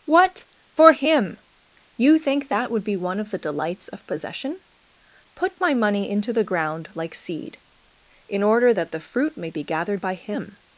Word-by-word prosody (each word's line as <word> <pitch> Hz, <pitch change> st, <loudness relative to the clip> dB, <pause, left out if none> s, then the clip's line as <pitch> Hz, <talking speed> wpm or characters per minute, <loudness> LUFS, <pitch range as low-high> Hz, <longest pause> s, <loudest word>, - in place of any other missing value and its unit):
"What; 355 Hz, +4 st, +5 dB, 0.2 s
for 320 Hz, +1 st, +9 dB
him! 285 Hz, -6 st, +2 dB, 0.6 s
You 295 Hz, +6 st, +6 dB
think 280 Hz, -2 st, -1 dB
that 250 Hz, -3 st, -1 dB
would 220 Hz, -4 st, -2 dB
be 205 Hz, -2 st, -2 dB
one 185 Hz, +2 st, -4 dB
of 215 Hz, 0 st, -6 dB
the 190 Hz, -, -4 dB
delights 155 Hz, +4 st, -4 dB
of -, -, -14 dB
possession? 305 Hz, +8 st, -6 dB, 0.7 s
Put 370 Hz, +1 st, -3 dB
my 355 Hz, -5 st, +2 dB
money 205 Hz, -5 st, +1 dB
into 210 Hz, +4 st, -2 dB
the 220 Hz, -2 st, +2 dB
ground 160 Hz, -3 st, -3 dB
like 165 Hz, 0 st, -7 dB
seed, 165 Hz, -3 st, -5 dB, 0.7 s
in 200 Hz, 0 st, -2 dB
order 235 Hz, +3 st, +5 dB
that 165 Hz, -3 st, -3 dB
the 160 Hz, -, -6 dB
fruit 280 Hz, -, -3 dB
may 165 Hz, -, -6 dB
be 155 Hz, -2 st, -6 dB
gathered 170 Hz, +6 st, -3 dB
by 185 Hz, 0 st, -3 dB
him! 205 Hz, +2 st, -8 dB
210 Hz, 180 wpm, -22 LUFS, 175-280 Hz, 0.7 s, for